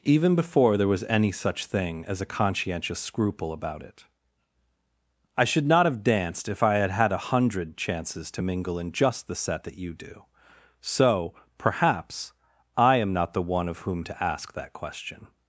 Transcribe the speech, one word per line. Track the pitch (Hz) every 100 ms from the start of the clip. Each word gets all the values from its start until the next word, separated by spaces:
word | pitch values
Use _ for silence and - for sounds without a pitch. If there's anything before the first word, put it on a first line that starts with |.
Even | - 151 180
before | 175 - 143 120 104
there | 98
was | 95
any | - 110 107
such | 92 98 -
thing | - 101 90 82
as | 82 95
a |
conscientious | 98 - 101 95 - 87 - 85
scruple | - - 104 101 80
about | 78 78 76
it, | - - _ _ _ _ _ _ _ _ _ _ _ _ _ -
I |
should | 120 160
not | 143 165
have | 175 117
danced | 110 107 87 82 -
if | 98
I | 110
had | 104 98
had | 95 110
a | 92
hundred | - 127 123 98 82 80
chances | - 85 82 85 78
to | -
mingle | 92 90 90 87
in | 87
just | 82 135 - -
the |
set | 87 - 80
that | - 78
you | 87
do; | 80 80 - _ _ _ - _ _
so, | - - 127 101 82 - _ _
perhaps, | 113 - 170 98 - - - _ _ _ _ -
I | 123 131
am | 101
not | 92 85
the | -
one | 87 90 87
of | 82
whom | - 87
to | 82 -
ask | 87 76 -
that | - 67
question." | - - - - - - _